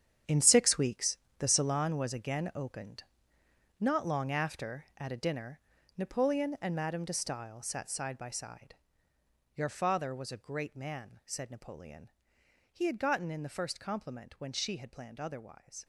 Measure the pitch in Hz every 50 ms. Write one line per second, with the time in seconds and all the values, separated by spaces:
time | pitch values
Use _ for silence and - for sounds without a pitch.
0 | _ _ _ _ _ - 156 151 - - - 240 233 - - - 139 123 117 -
1 | - - - _ _ _ _ _ 143 131 - - 143 139 139 143 151 160 160 143
2 | 135 120 123 120 107 139 139 147 170 180 - 143 139 127 - 107 104 104 123 -
3 | - _ _ _ _ _ _ _ _ _ _ _ _ _ _ _ 196 254 302 311
4 | - 170 151 139 135 135 143 147 156 156 - - 123 110 120 139 - _ _ -
5 | 143 131 127 120 - 170 151 127 113 120 147 _ _ _ _ _ _ - _ -
6 | 190 - - 233 254 277 285 285 285 294 285 - - 185 170 160 156 160 165 170
7 | 170 165 170 - - - 135 120 117 110 110 120 120 - - 139 - - - -
8 | 139 135 131 127 123 123 117 - - 117 117 - - - - _ _ _ _ _
9 | _ _ _ _ _ _ _ _ _ _ _ - 151 147 - - 180 180 190 180
10 | 151 131 131 127 135 - 131 107 _ - 139 151 151 - _ 135 131 151 151 135
11 | 113 98 120 113 _ - - - 135 123 123 110 - - 101 76 87 78 73 78
12 | 80 - _ _ _ _ _ _ _ _ _ _ _ _ _ - 349 339 262 208
13 | - 277 285 196 180 165 156 156 147 143 - - 180 - - - - 202 185 196
14 | - 147 127 120 110 - - _ 143 135 131 - - - 202 127 131 117 - -
15 | 123 113 113 135 147 165 147 123 110 98 - - _ - - - -